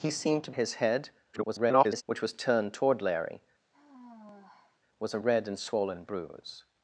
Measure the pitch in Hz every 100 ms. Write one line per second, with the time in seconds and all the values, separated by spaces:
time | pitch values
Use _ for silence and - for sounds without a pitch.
0 | 156 151 156 151 151 127 113 - 117 127
1 | 147 _ _ - 107 104 117 127 117 110
2 | - 113 110 - - 117 104 - 135 120
3 | 98 82 80 - _ _ _ 294 294 262
4 | 240 226 208 202 190 - _ _ _ _
5 | 110 107 117 117 107 101 - 110 98 90
6 | 85 98 78 - - - _ _